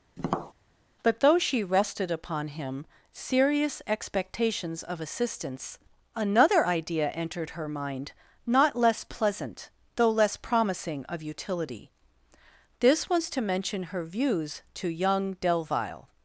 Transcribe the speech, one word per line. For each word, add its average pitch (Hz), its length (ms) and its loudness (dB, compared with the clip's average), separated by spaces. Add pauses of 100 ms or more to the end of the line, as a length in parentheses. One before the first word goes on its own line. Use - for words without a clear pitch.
(1000)
But - 180 2
though 311 180 8
she 247 260 0
rested 185 460 0
upon 160 380 -4
him 143 380 -6 (260)
serious 285 720 2
expectations 208 960 -2
of 165 180 -8
assistance, - 800 -6 (380)
another 226 500 4
idea 165 460 0
entered 165 400 -6
her 160 180 -6
mind 143 440 -6 (340)
not 262 300 4
less 233 280 2
pleasant, - 680 -4 (260)
though 233 140 4
less 214 260 2
promising 185 680 -2
of 165 160 -8
utility: 151 680 -6 (920)
this 277 300 4
was 339 200 0
to 254 120 -4
mention 190 420 -2
her 175 200 -6
views 175 580 -2 (120)
to - 140 -4
young 190 460 0
Delvile. 143 760 -2 (160)